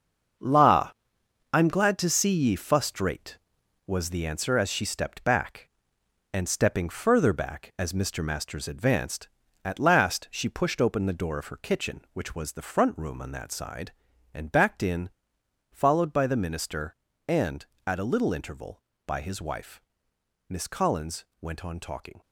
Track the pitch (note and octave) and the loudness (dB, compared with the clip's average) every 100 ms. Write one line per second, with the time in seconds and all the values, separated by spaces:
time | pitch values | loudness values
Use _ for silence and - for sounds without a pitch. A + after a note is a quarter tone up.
0 | _ _ _ _ B2+ D3 C#3 E2+ - _ | _ _ _ _ 4 8 10 8 4 _
1 | _ _ _ _ _ D3+ E3 F3+ G3+ G3+ | _ _ _ _ _ 4 4 4 2 2
2 | F3 - G3+ F3+ B2+ F#2+ - D3 - - | 0 2 2 4 2 2 2 2 2 -2
3 | F#2+ B1+ - - _ _ _ _ - F#2 | -2 -2 -12 -20 _ _ _ _ -2 -2
4 | E2+ F2+ D#2+ D#2 - B2+ G2+ - G#2 - | 0 -2 -2 -4 0 2 2 -2 -4 -4
5 | D#2 - - A#2 - - _ _ _ _ | -6 -2 0 2 0 -14 _ _ _ _
6 | _ _ _ G2 F2+ - G#2+ G2+ E2+ - | _ _ _ -4 -4 2 2 2 -4 -2
7 | - A#3+ C#3 D2+ C2+ C#2+ - - F2 F#2+ | 2 4 4 2 -4 -10 -14 -6 -4 -2
8 | F#2+ - D#2 D2+ - D2+ D2 C#2 B2 G#2 | -2 -2 -2 -4 -6 -8 -8 -2 0 0
9 | B1 - - _ _ _ F#2+ - D3 F3 | -2 -10 -14 _ _ _ -8 0 4 4
10 | F#2 - - - B2 - F3+ - A#2 A2 | 4 -2 -8 -6 -6 -2 -4 2 0 2
11 | F#2+ F2 E2+ D2 - C#2 - G3 - C#2 | -2 -2 -4 -4 -6 -14 -4 -4 -4 -10
12 | _ F#2 - E2 D#2 - - - B3 - | _ -10 -8 -8 -8 -10 -4 2 2 0
13 | D#2 B2+ C3 C3+ - - - B1+ F#2 _ | -8 -8 -10 -10 -10 -10 -10 -10 -12 _
14 | _ _ _ - D#2 D3 G3+ - G2 E2+ | _ _ _ -12 0 2 2 2 -2 -2
15 | F2+ _ _ _ _ _ _ - C#3 D#3 | -6 _ _ _ _ _ _ 0 2 4
16 | E3+ D3 C3 B2+ E2+ D#2+ - D#2 D2+ _ | 2 0 0 0 0 -4 -6 -6 -8 _
17 | _ _ - E3 F2+ C#2+ - _ - F#2 | _ _ -2 0 0 -4 -14 _ -4 -2
18 | G#2 A3 G#3 D#2 - C#2 G#1 - _ _ | 0 0 0 -2 -6 -12 -12 -14 _ _
19 | - C#2+ D2+ G2 D#2 A#1+ - - _ _ | -6 -6 -4 -6 -6 -8 -10 -20 _ _
20 | _ _ _ _ _ F#2 - - F#3 F#2 | _ _ _ _ _ -8 -8 -2 0 0
21 | D#2+ - _ _ E2 D#2+ F2 E2+ - C2+ | -4 -10 _ _ -10 -8 -8 -10 -8 -10
22 | - - _ | -12 -20 _